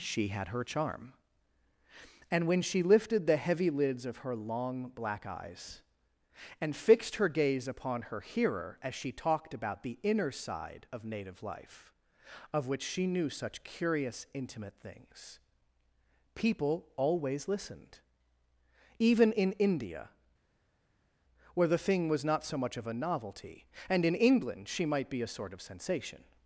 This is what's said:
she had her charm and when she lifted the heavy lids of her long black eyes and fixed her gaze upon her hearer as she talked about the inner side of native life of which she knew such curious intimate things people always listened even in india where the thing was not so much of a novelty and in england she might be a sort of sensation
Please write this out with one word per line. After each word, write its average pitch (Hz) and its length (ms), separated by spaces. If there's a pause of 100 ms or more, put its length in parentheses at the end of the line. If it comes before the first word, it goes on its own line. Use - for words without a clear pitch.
she - 280
had 98 200
her 120 140
charm 131 500 (1160)
and 170 180
when 180 140
she 180 220
lifted 208 440
the 156 100
heavy 170 320
lids 135 360
of 120 120
her 127 180
long 123 540
black 104 360
eyes 87 580 (760)
and 151 160
fixed - 420
her 202 120
gaze 139 380
upon 123 360
her 107 180
hearer 113 600
as 131 140
she - 160
talked 156 420
about 110 300
the 120 180
inner 208 300
side 80 600
of 110 120
native 104 400
life - 500 (580)
of 147 160
which 135 140
she - 240
knew 180 240
such - 340
curious 151 680
intimate 113 460
things - 600 (920)
people 175 640
always 143 520
listened 190 520 (1000)
even 226 360
in 190 200
india 123 560 (1400)
where 175 140
the 165 100
thing 175 320
was 147 160
not 156 180
so 156 140
much 123 180
of 117 120
a 113 60
novelty 117 720 (220)
and 180 160
in 170 120
england 143 520
she - 180
might 147 240
be 123 120
a 110 60
sort 95 260
of 90 80
sensation 98 640 (200)